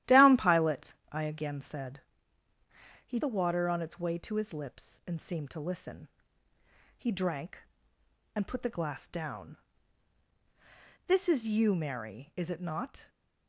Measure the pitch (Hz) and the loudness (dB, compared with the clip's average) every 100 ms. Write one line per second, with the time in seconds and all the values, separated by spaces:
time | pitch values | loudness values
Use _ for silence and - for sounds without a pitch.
0 | - 262 277 262 196 170 160 143 - - | 8 10 10 8 6 4 4 0 -8 -20
1 | _ 151 151 151 147 143 - 147 131 143 | _ -6 -4 -4 -6 -6 -8 -8 -8 -12
2 | _ _ _ _ _ _ _ - - - | _ _ _ _ _ _ _ -20 -20 -20
3 | _ 240 285 214 175 175 175 175 165 - | _ -2 0 0 0 2 0 -2 -4 -4
4 | 175 170 - 214 214 151 139 - - - | -4 -4 -2 -4 -4 -6 -8 -12 -18 -14
5 | - 165 - 165 143 160 151 180 - 82 | -8 -8 -4 -6 -6 -8 -6 -6 -10 -14
6 | - _ _ _ _ _ _ _ _ _ | -18 _ _ _ _ _ _ _ _ _
7 | 240 180 185 143 165 - - _ _ _ | -4 0 -2 -2 -8 -14 -20 _ _ _
8 | _ _ _ 214 196 247 240 196 156 131 | _ _ _ -6 -4 -4 -4 -2 -4 -6
9 | - 170 156 107 87 151 _ _ _ _ | -8 -8 -6 -8 -12 -18 _ _ _ _
10 | _ _ _ _ _ _ - - - - | _ _ _ _ _ _ -20 -20 -20 -20
11 | - 370 - 277 220 214 220 180 151 123 | 2 2 4 0 2 2 4 2 -2 -6
12 | 110 104 139 - 165 156 175 160 226 - | -8 -12 -12 -8 -6 -4 -4 -6 -8 -12
13 | - _ _ _ | -20 _ _ _